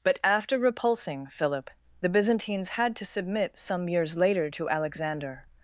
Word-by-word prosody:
But 275 - +3
after 210 +7 +3
repulsing 235 - 0
Philip 140 -1 -3 0.3
the 180 - +1
Byzantines 205 -1 +2
had 235 -1 0
to 215 - -3
submit 200 +1 -1
some 180 -2 +1
years 170 -2 0
later 180 -3 +3
to 160 +2 -5
Alexander. 155 - -3
185 Hz, 150 wpm, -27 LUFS, 155-215 Hz, 0.3 s, But